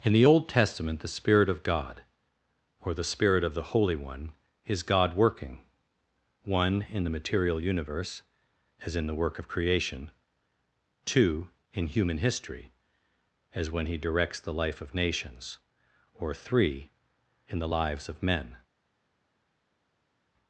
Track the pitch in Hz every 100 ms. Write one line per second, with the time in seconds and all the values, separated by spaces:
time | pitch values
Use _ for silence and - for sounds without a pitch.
0 | 107 110 131 160 160 127 107 - 80 80
1 | 87 - - 107 95 85 - 80 82 -
2 | - _ _ _ _ _ _ _ 92 85
3 | 82 - 104 95 85 80 78 113 101 78
4 | 69 67 80 - _ _ - 95 - 95
5 | 90 87 110 - 69 - _ _ _ _
6 | _ _ _ _ 104 95 92 101 - 104
7 | 87 80 - 104 90 80 87 90 73 76
8 | 92 - _ _ _ _ _ _ - 85
9 | 78 78 82 - - - 87 90 - 65
10 | 73 _ _ _ _ _ _ _ _ _
11 | - 139 95 80 90 _ _ - 82 113
12 | 87 80 110 - - 64 - _ _ _
13 | _ _ _ _ _ 92 80 82 80 82
14 | 82 82 85 - - 80 80 76 78 87
15 | 87 80 - 60 - - _ _ _ _
16 | _ - 80 73 - 123 85 67 71 _
17 | _ _ _ _ _ 90 82 85 80 76
18 | - 78 95 85 62 - _ _ _ _
19 | _ _ _ _ _ _ _ _ _ _
20 | _ _ _ _